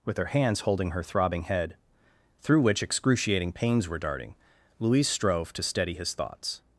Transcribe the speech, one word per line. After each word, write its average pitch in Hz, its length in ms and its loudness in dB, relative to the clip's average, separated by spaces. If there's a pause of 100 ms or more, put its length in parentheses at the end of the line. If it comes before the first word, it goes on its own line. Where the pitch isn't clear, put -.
With 107 120 -2
her 92 80 0
hands 123 360 2
holding 92 300 0
her 87 120 -4
throbbing 87 400 0
head, 87 320 -2 (640)
through 151 220 4
which 104 200 4
excruciating 104 720 0
pains 117 360 2
were 82 100 -6
darting, 69 380 -6 (440)
Louise 127 280 2
strove 87 460 0
to 95 80 -6
steady 90 320 -2
his 87 200 -6
thoughts. - 480 -6 (160)